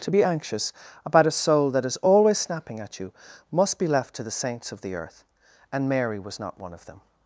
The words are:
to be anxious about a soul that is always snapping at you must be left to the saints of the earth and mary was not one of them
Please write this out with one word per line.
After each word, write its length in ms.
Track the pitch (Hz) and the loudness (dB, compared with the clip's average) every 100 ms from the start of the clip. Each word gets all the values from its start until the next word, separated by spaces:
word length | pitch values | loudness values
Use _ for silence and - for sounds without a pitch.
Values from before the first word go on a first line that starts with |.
to 100 | - | 2
be 140 | 196 | 2
anxious 520 | 196 160 - 107 - - - - | 2 0 -4 -6 -6 -10 -20 -16
about 220 | - 160 156 | 4 6 6
a 40 | |
soul 400 | - - 151 143 | 2 2 4 4
that 140 | 131 | 0
is 120 | 127 - | -2 0
always 400 | 185 202 214 208 | 4 6 6 2
snapping 420 | - 165 - 110 | -4 -8 -8 -12
at 200 | 104 - | -12 -10
you 120 | 95 _ - - _ | -12 _ -20 -20 _
must 280 | 160 196 - | 0 0 0
be 80 | 175 | 0
left 280 | 139 123 | 0 -2
to 80 | - | -10
the 80 | 110 | -10
saints 400 | - 131 120 - | -6 -6 -6 -10
of 100 | 101 | -12
the 140 | 98 | -8
earth 280 | 90 80 - _ _ _ _ _ | -8 -10 -16 _ _ _ _ _
and 160 | 139 135 | -4 -2
mary 300 | 131 120 104 | 0 -2 -4
was 200 | 98 98 | -10 -10
not 200 | 101 - | -10 -10
one 140 | 92 | -16
of 120 | 85 | -16
them 160 | - 101 _ _ | -20 -20 _ _